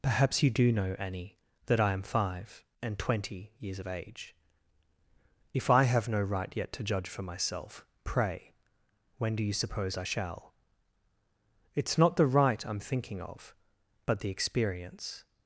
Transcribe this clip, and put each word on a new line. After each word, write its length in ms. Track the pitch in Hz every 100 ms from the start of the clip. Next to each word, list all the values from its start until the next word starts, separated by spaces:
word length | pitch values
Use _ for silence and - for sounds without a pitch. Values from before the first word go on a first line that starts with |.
"Perhaps 400 | 135 113 135 -
you 60 | 139
do 220 | 113 120
know, 240 | 110 95 92
Annie, 380 | 95 92 90 _ _ _ -
that 120 | 113
I 140 | 104
am 80 | 98
five 640 | 98 117 98 90 104 - _ _
and 160 | 120 104
twenty 560 | - 113 - 92 107 _
years 200 | 104 95
of 100 | 95
age: 480 | 90 - - - _ _ _ _ _ _ _ _ _ _ _ _
if 160 | 131 -
I 140 | 127
have 240 | 131 123 113
no 140 | 104
right 340 | 98 95 95
yet 160 | 113 -
to 100 | -
judge 260 | 104 98 92
for 140 | -
myself, 640 | 92 87 - 87 - - _ _
pray 500 | - 131 104 85 - _ _ _ _ _ _ _
when 180 | 113
do 80 | 110
you 100 | 104
suppose 440 | 101 113 - 95 92
I 80 |
shall?" 520 | 92 - 90 - - _ _ _ _ _ _ _ _ _ _ _ _
"It's 240 | - - -
not 180 | 170 175
the 100 | 143
right 380 | 139 139 107
I'm 140 | - 104
thinking 400 | - 127 - 95
of, 340 | 82 - - _ _ _ _ _
but 160 | - 110
the 100 | 101
experience." 960 | 95 - 127 107 90 90 196 - - _ _